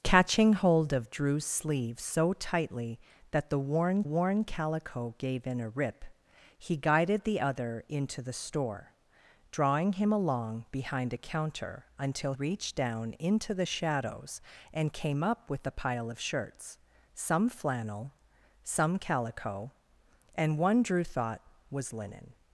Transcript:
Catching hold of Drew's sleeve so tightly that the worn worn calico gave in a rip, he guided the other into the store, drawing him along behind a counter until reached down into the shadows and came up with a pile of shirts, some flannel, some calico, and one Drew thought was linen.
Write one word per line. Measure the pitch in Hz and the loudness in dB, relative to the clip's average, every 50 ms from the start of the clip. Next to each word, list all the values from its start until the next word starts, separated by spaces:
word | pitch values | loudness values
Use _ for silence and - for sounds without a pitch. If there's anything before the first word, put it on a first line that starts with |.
| - | 6
Catching | - 190 185 180 - - - 214 220 214 | 8 8 8 6 6 4 6 6 6 6
hold | 185 - 180 165 160 160 147 147 | 6 6 6 6 6 4 2 0
of | 127 113 - | -2 -2 -4
Drew's | - - 143 143 143 151 - | -4 -2 0 0 0 0 -2
sleeve | - - - - 156 147 135 120 117 117 - | -2 -4 -2 -2 0 0 0 -2 -4 -6 -8
so | - - - 160 160 175 190 | -10 -4 0 2 2 2 2
tightly | - - - - 170 160 - - 120 120 117 117 - - - - - - - | -2 -4 -2 0 -2 -2 -2 -4 -6 -6 -6 -8 -10 -14 -20 -20 -20 -12 -2
that | - 151 - - | -2 -2 0 2
the | 147 139 | -2 0
worn | 135 139 147 160 170 180 185 202 | 0 2 2 2 4 4 2 2
worn | 208 147 151 170 180 185 196 214 | 2 2 2 2 2 4 2 2
calico | 214 - - - 156 156 160 160 - - - 127 120 117 113 _ | 0 0 -2 -2 0 0 -2 -2 -4 -6 -6 -6 -6 -6 -6 _
gave | - 131 131 127 - | -2 -2 -2 -2 -2
in | 131 127 120 | -4 -4 -4
a | 117 110 | -4 -4
rip, | 110 139 143 113 - _ - - - _ _ _ _ - - - _ _ | -2 -2 -2 -2 -2 _ -14 -14 -14 _ _ _ _ -20 -20 -20 _ _
he | - - 175 | -4 -4 -4
guided | 147 - 160 151 160 170 170 208 208 - | 0 4 4 6 6 6 4 2 0 2
the | 220 214 - | 0 2 2
other | - 139 131 - 123 117 117 113 - - | 2 0 0 0 -2 -4 -4 -6 -6 -4
into | 151 143 139 - - - | -2 -2 -2 -2 -4 -8
the | 120 127 | -8 -8
store, | 123 - - - - 156 135 113 101 90 - - _ _ _ _ _ - - - - _ _ _ | -8 -8 -10 -4 -2 -2 0 0 -4 -8 -12 -18 _ _ _ _ _ -20 -20 -20 -20 _ _ _
drawing | - - 147 139 139 151 170 202 190 | 0 2 4 4 4 4 2 2 2
him | 185 214 208 | 4 4 4
along | 214 208 190 160 131 120 113 110 110 113 113 _ | 4 4 4 2 2 0 0 -4 -6 -6 -8 _
behind | - 135 123 - 139 131 127 120 | -6 -6 -4 -2 -2 -2 -2 -2
a | 120 117 | -4 -6
counter | - - - 160 156 156 - - - - - - - _ - - | -8 -4 -2 -2 -2 -2 -4 -6 -8 -8 -8 -12 -16 _ -8 -4
until | 139 135 131 - - 139 | -4 -2 -2 -2 -4 -4
reached | 135 131 139 151 190 - - - - | -2 -2 -2 -2 -2 -4 -6 -6 -2
down | - 131 120 113 113 113 113 - | -2 -2 0 -2 -2 -4 -6 -6
into | - 156 175 208 214 - - 208 | -4 0 2 2 2 2 -2 -2
the | 185 180 | -2 0
shadows | - - - 170 160 151 139 123 107 110 - - - - - - - - - - - | -2 -2 -2 0 0 0 0 0 -4 -8 -8 -12 -12 -14 -14 -14 -18 -20 -20 -20 -8
and | - 156 156 151 - | -2 -2 -2 0 -2
came | - - 151 143 143 | -2 -2 0 0 2
up | 160 202 233 - - - | 0 0 -2 -2 -4 -6
with | 143 135 - | -6 -4 -4
a | 135 | -6
pile | - - - 131 123 120 117 | -6 -2 -2 -2 -2 -2 -4
of | 113 117 - | -6 -8 -6
shirts, | - - - 139 101 - - - - - - _ - _ _ - _ _ _ | -6 -4 -2 -4 -4 -4 -10 -16 -16 -16 -16 _ -20 _ _ -20 _ _ _
some | - - - 170 165 214 247 | -10 -2 0 2 2 2 2
flannel, | - - - 147 127 120 110 107 104 104 120 139 _ _ _ _ _ _ - _ _ _ | 0 -2 -2 -2 -2 -2 -4 -6 -6 -8 -10 -12 _ _ _ _ _ _ -20 _ _ _
some | - - - - 156 160 180 | -10 -4 2 2 2 2 2
calico, | 190 - - 165 127 117 117 - - - 110 98 98 107 135 - _ _ _ _ _ _ _ _ _ _ _ - | -2 0 0 0 0 0 -2 -6 -6 -6 -6 -6 -6 -8 -10 -14 _ _ _ _ _ _ _ _ _ _ _ -4
and | - 160 156 156 151 | 0 0 0 2 2
one | 170 190 214 247 233 | 2 4 4 4 4
Drew | - 185 175 170 | 4 2 0 0
thought | - - 131 117 113 110 - _ - - _ _ - | 0 -2 -2 -2 -2 -4 -8 _ -20 -20 _ _ -8
was | 139 139 127 - | -6 -6 -6 -6
linen. | - 110 104 98 101 - - - - _ _ _ | -8 -8 -8 -10 -10 -14 -18 -20 -20 _ _ _